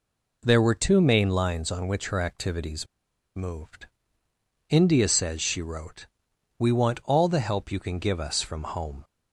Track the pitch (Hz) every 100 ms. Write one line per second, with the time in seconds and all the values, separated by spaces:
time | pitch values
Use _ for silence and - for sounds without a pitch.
0 | _ _ _ _ 120 117 113 110 - 196
1 | 160 113 98 92 92 85 80 90 90 98
2 | - 98 85 _ 98 85 78 78 - _
3 | _ _ _ 92 90 82 82 - - _
4 | _ _ _ _ _ _ _ 151 180 147
5 | 98 - 85 80 - - 80 80 78 -
6 | - _ _ _ _ _ 120 120 117 120
7 | - 143 175 170 110 101 - 98 - 90
8 | 101 87 76 - - 80 76 87 78 69
9 | - _ _